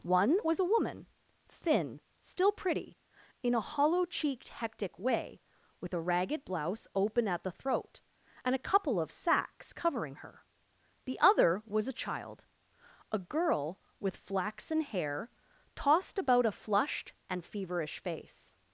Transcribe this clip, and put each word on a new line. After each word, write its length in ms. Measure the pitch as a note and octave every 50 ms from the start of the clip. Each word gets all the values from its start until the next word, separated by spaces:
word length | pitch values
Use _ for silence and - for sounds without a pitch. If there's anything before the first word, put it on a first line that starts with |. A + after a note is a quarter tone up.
| -
One 340 | E3+ F3+ F3+ G3 A#3 D#4+ G#4 -
was 160 | D#4+ E4 D#4
a 40 | F#4
woman, 420 | F4 G#4 A#4 A#3 D#3 G#2+ F#2+ - _ _ _ _ _ _ _ _ _
thin, 500 | - - - - C#4+ F#3+ D3+ C3 A#2 D3+ _ _ _ _
still 320 | - - - - F#4 G#4 G#4
pretty, 460 | - - F#4+ D4 F3+ - - - _ _ _ _ - - - _ _ -
in 100 | A#3+ A#3+
a 80 | A#3
hollow 440 | - - - - C#4+ D#4 E4+ F4+ F4+
cheeked, 440 | - - - - D4 C4+ - - -
hectic 480 | - - A3+ A3 - - G3+ F3+ -
way, 440 | - F#3+ B3+ B3 E3 A2 D2 - - _ _ _ _ _ _ _ _
with 120 | - F3 -
a 80 | E3+
ragged 440 | E3 F3 F3 F3 F#3 G3 C#4+ C4+ _
blouse 420 | - F#3 D#3+ D3 E3 G#3+ G#3+ - - _
open 320 | G3 G3 G#3+ - A#3+ A#3
at 160 | G3+ F3 E3+ -
the 80 | F#3+
throat, 500 | - - - C4+ B3+ F#3 - - - - _ _ _ _ _ _ _ - _
and 100 | B3+ C4
a 120 | C4 -
couple 340 | - - G#4 - D#4 C4+ F3
of 100 | D#3+ D#3+
sacks 600 | - - - F4 D4 F3+ - - _ _ - -
covering 440 | - - - E4+ D4 A#3+ D#3+ C#3 C#3
her. 260 | - - A2+ - - _ _ _ _ _ _ _ _ _ _ _ _ _
The 120 | B3+ C4 -
other 440 | - F4+ G#4+ E4+ G#3+ E3 F3 G#3+ -
was 220 | - G3 G#3+ G#3 B3
a 60 | -
child, 500 | - - G#3+ D#3+ B2+ G2 G#2+ G#2+ - - _ _ _ _ _ _ _ - - - - - _
a 80 | - G3+
girl 600 | F3+ _ C4+ D#4 F4+ E4+ A3 D3+ C#3+ D#3 F#3+ _ _ _ _ _
with 180 | G#3 F#3+ -
flaxen 680 | - _ - G3 F#3+ F3+ - - - - - D#4+ D#4
hair 480 | D4 - - F#3 D#3 D3 C#3+ D3 A3 - _ _ _ _ _ _ _ _ _
tossed 440 | - - C#4 D4 F4+ F#4+ - - -
about 260 | D4 - B3 B3 A#3+
a 60 | A3
flushed 640 | G3 - - G#3+ G#3 G3+ C4+ D4+ - - - - - _ _ -
and 160 | F3+ F3+ E3+
feverish 540 | - - G3+ F#3+ D#3+ F3+ F3 D#3 D3+ - -
face. 560 | _ F3+ E3 D3 - - - - - - - _ _ _